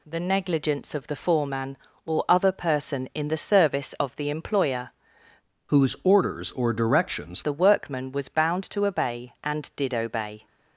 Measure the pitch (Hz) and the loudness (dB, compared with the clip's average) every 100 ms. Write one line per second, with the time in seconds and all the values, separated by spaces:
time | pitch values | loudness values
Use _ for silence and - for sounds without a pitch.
0 | - 165 180 196 185 165 151 143 - 151 | -8 -6 -2 -2 0 -2 0 -2 -4 -6
1 | - 147 - 160 143 135 135 139 _ _ | -6 -4 2 2 0 -4 -6 -10 _ _
2 | - 160 - 180 196 185 170 151 - 135 | -2 -2 4 4 4 0 0 0 0 -4
3 | 127 - 147 156 - 196 156 139 139 - | -4 -4 -4 -2 2 4 4 2 -4 -4
4 | 139 - 147 156 - 208 151 127 127 _ | -6 -4 -4 -4 -2 0 0 -2 -8 _
5 | _ _ _ _ _ _ _ 143 135 - | _ _ _ _ _ _ _ 4 4 2
6 | 180 202 120 80 90 - 120 110 113 143 | 4 4 2 -4 -6 -2 -2 0 2 2
7 | 180 - - - 151 143 190 208 - 131 | 0 -8 -6 -6 -4 2 4 4 0 -8
8 | 131 139 139 - 160 180 190 208 202 185 | -4 -6 -2 0 0 0 -4 -2 -2 0
9 | 131 120 123 _ 151 151 143 - 135 120 | -2 -4 -12 _ -6 -4 -6 -4 -2 -2
10 | 113 113 107 107 _ _ _ | -2 -4 -6 -12 _ _ _